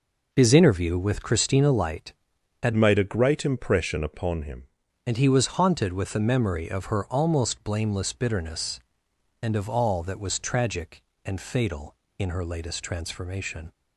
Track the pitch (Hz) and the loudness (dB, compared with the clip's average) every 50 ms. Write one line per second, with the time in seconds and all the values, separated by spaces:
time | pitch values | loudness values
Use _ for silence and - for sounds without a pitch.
0 | _ _ _ _ _ _ _ 139 131 110 127 160 185 151 98 85 90 82 87 90 | _ _ _ _ _ _ _ 6 6 8 8 8 8 8 6 4 0 0 0 0
1 | 90 104 101 - - - 120 104 - - 135 135 143 143 135 107 87 80 80 - | 0 0 -2 -2 -2 -2 0 0 2 2 2 4 4 4 2 2 0 -2 -4 -8
2 | _ - _ _ _ _ _ _ _ _ _ _ - 120 110 110 110 107 104 101 | _ -18 _ _ _ _ _ _ _ _ _ _ -2 0 4 4 6 6 6 4
3 | 101 98 - 107 123 135 151 - - 147 131 120 - - 110 90 80 - - 76 | 2 0 2 2 2 2 2 0 0 -2 -2 -2 2 2 2 2 2 -2 -4 -4
4 | 78 73 _ - - 90 85 82 76 73 65 62 65 _ _ _ _ _ _ _ | -4 -6 _ -4 -4 -2 -2 -4 -6 -8 -12 -12 -16 _ _ _ _ _ _ _
5 | _ 123 117 107 139 135 131 135 120 - - - 180 190 170 - 113 92 87 92 | _ -4 0 2 4 4 4 4 2 2 2 0 2 2 2 0 -2 -4 -2 -4
6 | 95 - - 110 107 113 127 131 117 98 87 82 82 - - 98 - - 110 101 | -6 -4 -2 0 0 2 2 2 0 0 -2 -4 -6 -6 -6 -8 -4 -2 -4 -4
7 | 98 - 123 135 156 165 160 143 117 - - _ _ 104 104 107 110 107 101 98 | -2 -2 -2 -2 0 2 2 0 0 -2 -4 _ _ -6 -4 -2 -2 -2 -2 -2
8 | 92 - - _ 127 120 113 92 80 78 80 - - - - - _ _ _ _ | -4 -4 -4 _ -4 -2 -2 -2 -4 -6 -8 -8 -8 -8 -8 -12 _ _ _ _
9 | _ _ _ _ _ _ _ _ - 113 107 107 98 104 110 120 120 110 95 - | _ _ _ _ _ _ _ _ -4 -2 -2 -2 -2 -2 -2 0 0 0 -2 -2
10 | 82 90 95 - 104 90 - - - - - 123 123 110 - 87 78 - - - | -4 -6 -8 -6 -6 -6 -6 -6 -6 -2 -2 0 0 0 -4 -6 -8 -10 -16 -20
11 | _ _ _ _ _ - 98 92 - - - 127 117 104 82 76 78 - _ _ | _ _ _ _ _ -8 -8 -8 -8 -4 -2 -2 -2 -2 -4 -8 -10 -14 _ _
12 | _ _ _ - 101 90 82 92 87 82 85 82 80 85 - - - - - 85 | _ _ _ -6 -6 -4 -4 -4 -6 -6 -6 -8 -8 -8 -10 -10 -8 -8 -8 -6
13 | 82 - - - 92 87 95 98 95 - - 90 80 82 _ _ _ _ _ | -6 -8 -10 -10 -8 -8 -8 -6 -8 -8 -10 -10 -14 -14 _ _ _ _ _